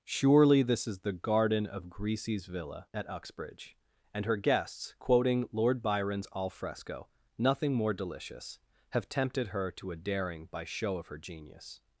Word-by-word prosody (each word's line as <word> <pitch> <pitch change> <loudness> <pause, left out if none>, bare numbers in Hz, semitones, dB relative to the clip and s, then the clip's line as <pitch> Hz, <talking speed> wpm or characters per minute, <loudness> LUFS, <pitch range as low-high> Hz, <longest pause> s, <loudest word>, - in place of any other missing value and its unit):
surely 140 +1 +8
this 120 -2 0
is 100 -4 -5
the 100 +2 -2
garden 110 +3 +2
of 100 -3 -9
Grisi's 105 +1 -4
villa 90 -4 -9
at - - -6
Uxbridge; - - -11 0.4
and 105 0 -4
her 115 -1 +2
guests, 100 - 0
quoting 125 0 +3
Lord 120 +3 +2
Byron's 100 -2 -1
'al 95 0 -2
fresco, 95 - -9 0.3
nothing 135 +4 +2
more 110 -3 +1
delicious,' 95 - -9 0.3
have - - -1
tempted 130 -2 -1
her 95 -2 -3
to 95 - -9
a - - -6
daring 90 -2 -4
by - - -8
show 100 -4 -3
of 85 - -10
her 75 - -11
genius. 80 -1 -14
105 Hz, 160 wpm, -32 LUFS, 95-120 Hz, 0.4 s, surely